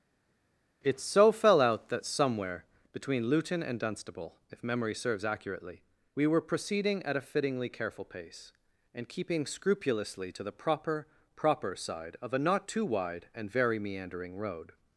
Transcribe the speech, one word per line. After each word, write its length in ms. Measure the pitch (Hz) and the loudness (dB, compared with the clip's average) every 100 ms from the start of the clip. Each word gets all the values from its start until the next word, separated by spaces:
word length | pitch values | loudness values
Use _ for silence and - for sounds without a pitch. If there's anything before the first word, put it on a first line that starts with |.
| _ _ _ _ _ _ _ _ | _ _ _ _ _ _ _ _
It 160 | 139 131 | -2 -2
so 320 | - 196 214 | 2 8 8
fell 300 | 214 220 170 | 8 6 8
out 300 | 123 110 - | 6 2 -2
that 140 | 120 | -6
somewhere, 600 | - - 139 110 92 87 - _ _ | -4 2 2 2 -4 -6 -12 _ _
between 380 | - - 131 113 | -10 -2 -2 2
Luton 340 | 156 156 175 | 0 0 -4
and 160 | 156 117 | -4 -4
Dunstable, 600 | 110 104 - 90 82 _ _ | -4 -4 -10 -12 -12 _ _
if 140 | - | -10
memory 320 | 120 123 113 104 | -4 -2 -2 -2
serves 280 | 127 104 | -2 -2
accurately, 600 | 107 107 101 92 90 85 _ _ _ - | -4 -4 -6 -8 -10 -16 _ _ _ 0
we 100 | 151 | 2
were 140 | 160 | 2
proceeding 640 | 156 160 - 202 202 196 | 2 -4 0 0 0 -2
at 100 | - | -2
a 60 | 139 | -4
fittingly 480 | - 151 139 127 123 | -2 0 0 -2 -6
careful 360 | - 110 - | -4 -6 -6
pace, 480 | 95 95 82 - - _ _ _ _ | -12 -12 -14 -16 -20 _ _ _ _
and 160 | 123 120 | -12 -8
keeping 380 | - 175 165 131 | -8 -2 -2 -2
scrupulously 840 | - 190 196 139 110 101 - 92 | -2 2 2 2 0 -2 -8 -10
to 100 | - | -6
the 80 | 101 | -8
proper 560 | - - 147 - 156 - _ _ - | -4 -2 0 -2 -6 -8 _ _ 0
proper 380 | 156 143 101 90 | 2 2 -2 -6
side 400 | - 85 82 - | -8 -8 -10 -10
of 140 | 120 | -4
a 40 | 131 | 0
not 280 | 151 196 196 | 2 0 0
too 180 | 220 | -2
wide 440 | 202 104 87 87 - | 0 0 0 -6 -10
and 160 | 117 104 | -10 -2
very 300 | 123 123 110 | 2 2 2
meandering 580 | 101 95 92 87 90 92 | -2 -6 -8 -8 -8 -6
road. 360 | 107 85 82 _ _ | -6 -8 -12 _ _